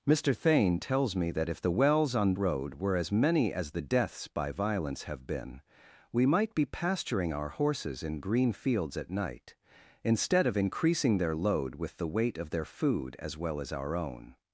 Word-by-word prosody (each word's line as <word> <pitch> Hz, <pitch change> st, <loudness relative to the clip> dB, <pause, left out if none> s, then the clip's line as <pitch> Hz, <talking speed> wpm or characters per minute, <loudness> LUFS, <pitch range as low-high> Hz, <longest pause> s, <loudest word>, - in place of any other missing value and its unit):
Mister 145 Hz, -1 st, +4 dB
Thane 105 Hz, -, +4 dB
tells 130 Hz, -4 st, 0 dB
me 85 Hz, -2 st, 0 dB
that 80 Hz, 0 st, -2 dB
if 85 Hz, -, -5 dB
the 90 Hz, -, +1 dB
wells 140 Hz, -, +4 dB
on 100 Hz, -4 st, +3 dB
road 75 Hz, -8 st, -1 dB
were 95 Hz, +5 st, 0 dB
as 85 Hz, -, -2 dB
many 125 Hz, -, +3 dB
as 85 Hz, -4 st, -4 dB
the 85 Hz, -, -4 dB
deaths 70 Hz, -, -1 dB
by 70 Hz, -1 st, -4 dB
violence 100 Hz, -7 st, -2 dB
have 65 Hz, -, -9 dB
been, 65 Hz, +1 st, -7 dB, 0.5 s
we 120 Hz, +2 st, +4 dB
might 210 Hz, +10 st, +3 dB
be 150 Hz, -2 st, +2 dB
pasturing 125 Hz, -, -1 dB
our 75 Hz, 0 st, -4 dB
horses 145 Hz, -, -2 dB
in 80 Hz, -1 st, -5 dB
green 120 Hz, -, +2 dB
fields 100 Hz, -, -1 dB
at -, -, -7 dB
night, 95 Hz, -10 st, -5 dB, 0.5 s
instead 115 Hz, -, +4 dB
of 110 Hz, -5 st, +1 dB
increasing 130 Hz, -, +2 dB
their 85 Hz, -4 st, 0 dB
load 80 Hz, -7 st, -1 dB
with -, -, -7 dB
the 85 Hz, -, -3 dB
weight 115 Hz, +6 st, 0 dB
of 85 Hz, -1 st, -7 dB
their 80 Hz, -2 st, -3 dB
food 65 Hz, -1 st, -2 dB
as 75 Hz, -, -7 dB
well 80 Hz, -3 st, -3 dB
as 70 Hz, -, -6 dB
our 70 Hz, +2 st, -3 dB
own. 65 Hz, -7 st, -7 dB
95 Hz, 195 wpm, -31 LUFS, 75-125 Hz, 0.5 s, Mister